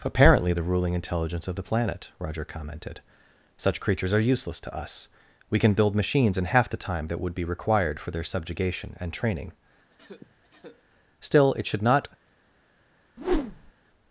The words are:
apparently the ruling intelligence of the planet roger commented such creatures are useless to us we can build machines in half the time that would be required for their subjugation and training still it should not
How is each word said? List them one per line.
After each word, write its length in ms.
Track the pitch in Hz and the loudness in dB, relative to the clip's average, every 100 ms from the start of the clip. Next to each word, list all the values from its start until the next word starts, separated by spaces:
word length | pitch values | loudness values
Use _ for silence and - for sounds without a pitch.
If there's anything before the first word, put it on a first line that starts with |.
apparently 480 | 135 - 147 143 90 | -2 8 8 8 4
the 100 | 85 | 0
ruling 320 | 85 90 90 | 0 0 0
intelligence 520 | 87 - 85 82 85 - | -2 -2 -4 -2 -4 -6
of 80 | |
the 80 | 90 | -8
planet 480 | - 113 113 - - _ | -4 -2 -2 -6 -14 _
roger 260 | 82 78 | -8 -8
commented 580 | 73 82 73 80 - - _ _ _ _ _ | -8 -8 -10 -10 -12 -14 _ _ _ _ _
such 240 | - 98 - | -4 -2 0
creatures 340 | - 95 92 | -2 0 2
are 160 | 104 113 | 2 2
useless 300 | 131 - - | 0 -2 -10
to 140 | - | -10
us 340 | 78 73 - - _ _ _ _ | -10 -6 -8 -8 _ _ _ _
we 80 | 107 | 2
can 160 | 113 | 4
build 200 | 98 104 | 4 2
machines 440 | 101 98 143 117 92 | 0 0 2 2 0
in 60 | |
half 240 | 90 127 117 | 2 2 2
the 80 | - | -6
time 280 | - 85 | -6 -6
that 160 | 78 87 | -4 -4
would 140 | 87 | -4
be 80 | 87 | -4
required 560 | 85 85 - 107 85 76 | -6 -4 0 2 0 -4
for 100 | - | -8
their 140 | 82 | -8
subjugation 720 | 80 92 80 85 92 - - - | -6 -6 -6 -4 -4 -4 -12 -10
and 140 | 90 | -10
training 400 | - 117 82 - - _ _ _ _ - 202 - _ _ - - - _ _ _ _ | -4 -4 -4 -8 -16 _ _ _ _ -20 -20 -20 _ _ -20 -20 -20 _ _ _ _
still 320 | - 151 139 | 4 6 6
it 140 | - - | 2 -4
should 160 | 107 | 0
not 240 | 107 139 - - _ _ _ _ _ _ _ _ _ - 339 311 240 175 - _ _ _ _ | 4 4 0 -20 _ _ _ _ _ _ _ _ _ -10 0 0 0 -12 -20 _ _ _ _